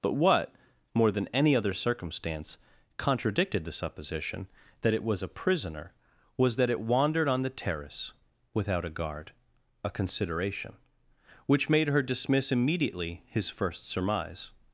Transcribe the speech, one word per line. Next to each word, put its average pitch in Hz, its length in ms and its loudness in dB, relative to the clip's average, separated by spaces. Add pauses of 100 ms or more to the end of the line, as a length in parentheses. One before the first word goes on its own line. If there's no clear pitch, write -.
But - 120 2
what, 143 400 4 (400)
more 113 180 6
than 98 160 -2
any 143 280 4
other 104 180 2
circumstance, 82 840 -4 (400)
contradicted 113 680 0
the 82 60 -6
supposition, 82 800 -8 (320)
that 110 120 2
it 107 100 -2
was 104 200 0
a 92 40 -6
prisoner, 87 680 -4 (440)
was 123 180 4
that 123 140 2
it 120 100 0
wandered 147 480 2
on 131 140 2
the 131 80 -2
terrace, - 640 -6 (400)
without 92 320 0
a 85 40 -6
guard: 78 420 -6 (520)
a - 60 -2
consideration, 92 880 -2 (680)
which 143 240 2
made 156 180 4
her 143 140 2
dismiss 131 500 0
immediately 120 760 0
his - 240 0
first - 380 -4
surmise. 92 640 -2 (220)